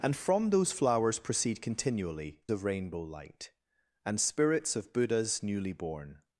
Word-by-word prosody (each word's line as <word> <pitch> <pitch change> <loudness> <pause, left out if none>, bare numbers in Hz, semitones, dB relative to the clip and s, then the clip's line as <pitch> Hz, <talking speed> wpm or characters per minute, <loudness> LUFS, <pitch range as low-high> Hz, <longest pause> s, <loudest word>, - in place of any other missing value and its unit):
And 135 +1 +1
from 195 +8 +2
those 190 -3 +4
flowers 115 -4 +2
proceed 115 -1 0
continually 90 - -4
of 105 -3 -1
rainbow 95 -4 -4
light, 80 -3 -13 0.5
and 105 +1 -1
spirits 155 -1 +3
of 110 - -6
Buddhas 115 -2 +1
newly 100 -2 -3
born. 75 -4 -9
110 Hz, 140 wpm, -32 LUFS, 90-125 Hz, 0.5 s, those